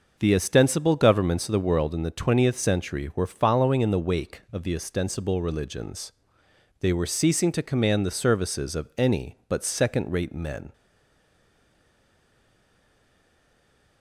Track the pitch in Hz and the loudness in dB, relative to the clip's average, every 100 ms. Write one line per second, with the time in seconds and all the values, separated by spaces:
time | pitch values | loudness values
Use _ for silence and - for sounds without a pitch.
0 | _ _ 104 98 - 131 131 165 160 151 | _ _ 4 4 4 4 4 2 0 4
1 | 120 101 90 85 - 104 92 82 76 82 | 6 6 2 0 0 0 2 2 2 -2
2 | 82 - - 120 127 120 - 90 - 71 | -4 -2 0 4 2 2 0 0 -2 -6
3 | 71 - 92 - 113 123 131 131 110 95 | -6 -4 -4 0 2 2 2 2 2 0
4 | 82 87 67 - _ 101 85 82 - - | 0 -2 -4 -16 _ -8 -4 -6 -4 -4
5 | 95 - 95 92 85 78 69 64 55 - | -4 -4 -2 -2 -2 -4 -6 -10 -10 -12
6 | - _ _ _ _ _ _ _ 95 87 | -16 _ _ _ _ _ _ _ 0 0
7 | 85 - 160 160 170 160 - 127 107 104 | -2 0 0 2 0 -2 -2 0 2 2
8 | 95 - 127 107 90 - 69 80 76 - | 0 0 0 2 0 -4 -6 -6 -8 0
9 | 127 90 62 - _ 87 - - 120 123 | 0 0 -4 -16 _ -4 -4 -2 -2 -2
10 | - 87 87 80 80 67 85 _ _ _ | -2 -4 -4 -6 -8 -8 -12 _ _ _
11 | _ _ _ _ _ _ _ _ _ _ | _ _ _ _ _ _ _ _ _ _
12 | _ _ _ _ _ _ _ _ _ _ | _ _ _ _ _ _ _ _ _ _
13 | _ _ _ _ _ _ _ _ _ _ | _ _ _ _ _ _ _ _ _ _